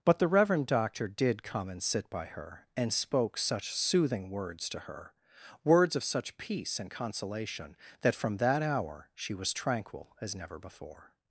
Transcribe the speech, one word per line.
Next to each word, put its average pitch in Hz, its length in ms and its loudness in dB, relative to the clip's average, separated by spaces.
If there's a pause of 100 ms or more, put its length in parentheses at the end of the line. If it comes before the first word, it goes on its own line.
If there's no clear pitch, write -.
But - 160 6
the 180 80 4
Reverend 190 380 4
Doctor 113 420 0
did 110 360 0
come 95 260 -4
and 90 120 -8
sit - 280 -2
by 82 160 -6
her, 82 400 -14 (100)
and 120 160 0
spoke - 460 0
such - 380 -4
soothing 120 560 0
words 92 380 -6
to 87 100 -8
her, - 340 -14 (500)
words 165 320 6
of 135 80 0
such - 340 -4
peace - 420 -6
and 95 100 -8
consolation, 104 880 -8 (260)
that - 140 6
from 104 220 -2
that 131 260 4
hour 92 500 -2
she - 220 -8
was 92 180 -4
tranquil 107 680 -4
as 101 140 -8
never 82 240 -10
before. - 560 -16 (160)